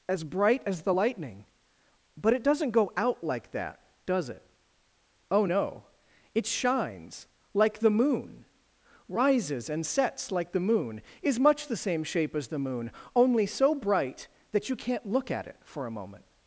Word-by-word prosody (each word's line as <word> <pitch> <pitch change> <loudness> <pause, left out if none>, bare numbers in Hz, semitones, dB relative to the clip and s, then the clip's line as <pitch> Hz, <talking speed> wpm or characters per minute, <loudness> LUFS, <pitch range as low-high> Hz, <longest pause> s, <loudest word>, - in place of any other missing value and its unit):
"As 185 -3 -1
bright 205 - +3
as 190 -5 -3
the 185 +4 +2
lightning." 175 - -1 0.7
"But 220 +9 +3
it 250 - -2
doesn't 290 -2 +2
go 220 -4 +3
out 245 0 0
like - - -4
that, - - -6 0.3
does 185 -8 -1
it?" - - -13 0.9
"Oh, 205 +2 +4
no. 190 +1 -1 0.5
It 225 -2 0
shines 225 - -1 0.3
like 215 +1 +3
the 225 -1 +6
moon, 240 +7 0 0.6
rises 220 - +1
and 155 +1 -2
sets 255 - 0
like 175 -1 -2
the 185 - 0
moon, 175 - 0 0.2
is 270 -4 +1
much 295 +1 +5
the 235 - -2
same 170 -5 -2
shape 155 -2 -1
as 145 -6 -3
the 150 - -5
moon, 125 -4 -4 0.2
only 245 -4 +5
so 270 +9 +3
bright 200 - -1 0.2
that 210 +5 0
you 260 - 0
can't 245 -2 -4
look 255 +5 -1
at - - -4
it - - -16
for 140 -5 -8
a 115 - -7
moment." 100 -2 -12
200 Hz, 170 wpm, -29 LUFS, 155-245 Hz, 0.9 s, the